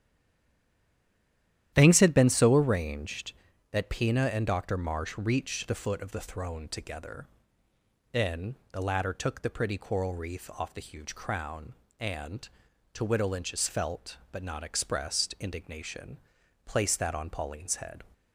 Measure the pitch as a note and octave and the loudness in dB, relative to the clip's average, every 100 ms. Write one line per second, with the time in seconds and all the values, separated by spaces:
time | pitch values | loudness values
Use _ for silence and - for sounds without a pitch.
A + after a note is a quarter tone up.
0 | _ _ _ _ _ _ _ _ _ _ | _ _ _ _ _ _ _ _ _ _
1 | _ _ _ _ _ _ _ - D3 F3 | _ _ _ _ _ _ _ 10 10 12
2 | F#3 C#3 B2+ - A#2+ C#3 C#3+ F#2 D#2 D2 | 8 8 6 8 8 8 6 2 0 -6
3 | D2+ - - - _ _ _ G#2 - - | -8 -10 -12 -16 _ _ _ -4 -4 0
4 | A#2 B2 C3 A2 G#2 F2+ - F#2 E2+ D#2+ | 2 2 2 0 0 0 0 -2 -2 -2
5 | E2 - G#2 B2 - - - G#2+ G#2 G2 | -4 -4 0 0 0 -8 -4 -2 -2 -4
6 | G2 G#2+ - - F2+ E2 D2+ - - D#2 | -4 -8 -8 -6 -6 -6 -8 -10 -8 -10
7 | - - C#3+ _ _ _ _ _ _ _ | -10 -12 -14 _ _ _ _ _ _ _
8 | _ A#2+ G2 E2 F2 - _ F#2+ F#2+ F#2+ | _ -2 -2 -2 -8 -10 _ -4 -2 0
9 | F#2 F#2 - - A2+ - A2 G2 - G2 | -2 -4 -6 -4 -8 -4 -4 -4 -4 -2
10 | F#2 F2 E2 F2+ - - E2+ - - D#2 | -2 -4 -8 -10 -12 -8 -8 -8 -14 -14
11 | D2+ - - F#2+ D2+ D#2 D#2 - _ _ | -12 -10 -6 -6 -6 -10 -14 -18 _ _
12 | A2 E2 D2+ G#2 - - _ _ _ - | -6 -6 -8 -10 -12 -20 _ _ _ -6
13 | G#2+ A2+ G2 F#2 F2+ - - - D#2+ F2 | 0 2 2 -2 -4 -4 -2 -2 -2 -4
14 | - - - G2 F2+ D#2 E2 - - D2+ | -12 -18 -12 -10 -8 -8 -6 -6 -2 -4
15 | D2 - - - G2 F2 - D#2+ E2 - | -2 -4 -4 -6 -8 -8 -10 -12 -10 -12
16 | - C3+ _ _ _ _ - A#2+ G#2 - | -14 -18 _ _ _ _ -4 0 0 0
17 | E2+ E2 E2 - D2 D2 F#2 - G1+ G1+ | -2 -2 -6 -6 -8 -8 -6 -6 -6 -14
18 | - _ _ | -20 _ _